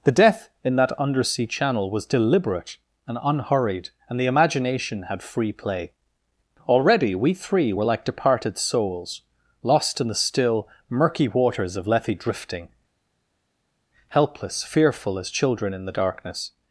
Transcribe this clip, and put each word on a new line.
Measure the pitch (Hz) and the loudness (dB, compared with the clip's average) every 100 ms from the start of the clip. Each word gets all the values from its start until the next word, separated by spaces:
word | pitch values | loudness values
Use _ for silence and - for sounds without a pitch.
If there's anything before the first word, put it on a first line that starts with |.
The | - | 4
death | 123 214 208 - _ | 6 6 4 -12 _
in | 131 131 | -2 2
that | 131 | 2
undersea | - 143 131 123 - 113 | 0 -2 0 0 -2 -6
channel | - 139 117 95 | -2 -2 -2 -2
was | 107 - | -4 0
deliberate | 131 113 185 117 87 - - _ _ - | 2 4 2 0 -4 -6 -20 _ _ -10
and | 117 | -4
unhurried, | 143 147 - 139 117 92 - _ _ | -2 -2 0 0 2 -4 -8 _ _
and | 123 | -2
the | 127 | 0
imagination | 139 165 143 127 127 - 104 | 2 2 2 -2 -4 -6 -8
had | 87 95 | -8 -10
free | - - 110 | -6 -4 -4
play. | 101 107 92 82 _ _ _ _ _ _ _ - | -4 -6 -6 -8 _ _ _ _ _ _ _ 2
Already | 127 147 226 117 | 4 6 4 2
we | 92 135 | 2 0
three | 185 - 190 127 | 0 -2 0 2
were | 95 | 0
like | 110 113 | 0 0
departed | - - 135 127 113 95 | -4 0 0 2 -2 -6
souls, | - 123 101 90 90 - _ _ _ _ | -2 0 0 -4 -12 -16 _ _ _ _
lost | 113 151 - - | 2 2 2 -4
in | 117 | -4
the | |
still, | 101 - - 123 113 - _ _ | -2 -2 0 2 0 -4 _ _
murky | 123 160 - 131 | 0 0 2 0
waters | 127 123 110 92 92 | 2 0 0 -4 -4
of | 92 | 0
Lethe | 113 - 95 | 0 0 -4
drifting, | 120 104 - 87 87 _ _ _ _ _ _ _ _ _ _ _ _ _ _ | -4 -6 -8 -12 -12 _ _ _ _ _ _ _ _ _ _ _ _ _ _
helpless, | 147 147 - 95 - | 2 2 0 -8 -8
fearful | - 156 156 - - 95 | -2 4 4 2 -6 -6
as | 90 | -6
children | - 135 113 101 | 0 0 0 -4
in | 95 95 | -6 -6
the | |
darkness. | 92 95 - 90 - - _ _ | 0 -2 -2 -12 -12 -14 _ _